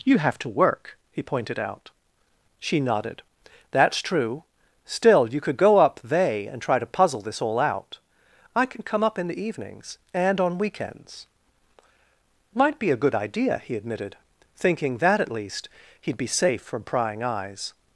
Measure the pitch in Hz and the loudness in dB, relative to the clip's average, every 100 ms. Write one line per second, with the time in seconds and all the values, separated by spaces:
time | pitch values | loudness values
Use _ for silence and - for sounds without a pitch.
0 | - 247 151 - 135 104 170 - - - | 4 4 4 -2 -6 2 2 2 -12 -20
1 | _ - 139 131 110 117 104 104 - _ | _ -10 -6 -6 -4 -6 -6 -8 -18 _
2 | _ _ _ _ _ _ - 156 131 107 | _ _ _ _ _ _ -2 0 0 -2
3 | 110 - _ _ - - _ 135 151 - | -4 -12 _ _ -20 -20 _ 4 4 2
4 | - 175 113 139 _ _ _ _ - - | -2 -2 -2 -4 _ _ _ _ -14 4
5 | 226 180 117 139 156 131 190 202 151 - | 6 8 4 -2 -4 4 6 8 6 2
6 | 117 160 175 107 101 127 - 127 117 - | -2 0 2 0 -6 -8 0 0 0 2
7 | 185 127 101 - 113 113 143 98 - - | 2 2 -8 -6 -4 0 0 -2 -10 -20
8 | _ _ _ _ _ 226 254 226 - 214 | _ _ _ _ _ -2 -2 -4 -4 0
9 | 214 208 175 170 214 185 98 98 - - | 0 0 -6 -6 -8 -8 -12 -14 -18 -20
10 | _ 180 185 196 180 180 208 - 101 - | _ 0 0 2 0 0 -4 -4 -10 -10
11 | - - - _ _ _ _ _ _ _ | -20 -20 -20 _ _ _ _ _ _ _
12 | _ _ _ _ _ 226 285 294 196 127 | _ _ _ _ _ 0 0 2 -2 2
13 | 139 113 104 208 262 - - 113 113 107 | 0 0 -4 -2 -2 -2 -6 -8 -6 -8
14 | 101 - _ _ _ _ 185 170 143 117 | -8 -12 _ _ _ _ 0 0 -2 2
15 | 175 208 - 113 101 - - - - _ | 2 2 -2 -6 -8 -12 -14 -20 -20 _
16 | - 131 120 - 175 113 - 120 98 131 | -8 -6 -4 0 0 0 -6 -10 -4 -2
17 | 113 107 123 107 95 98 - _ _ | -2 -2 -4 -4 -8 -10 -14 _ _